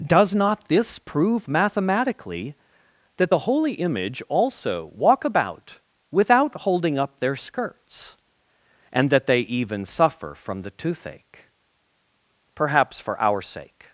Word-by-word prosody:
Does 185 +6 +5
not 210 +1 +1
this 225 0 +1
prove 195 +8 -1
mathematically 190 - -1 0.6
that 185 -1 +2
the 185 - +4
holy 280 - 0
image 130 - -4
also 145 - -1
walk - - +4
about - - -2 0.3
without 245 - +4
holding 175 -6 0
up 140 0 -3
their 130 +2 -1
skirts 130 - -10 0.8
and 130 +3 +2
that 135 -1 +4
they 125 -2 +4
even 110 -5 -4
suffer 130 - 0
from 95 +6 -9
the 100 +1 -11
toothache, 165 0 -9 1.0
perhaps - - +2
for - - -6
our 105 -1 +2
sake? 90 - -14
160 Hz, 125 wpm, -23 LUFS, 125-205 Hz, 1.0 s, Does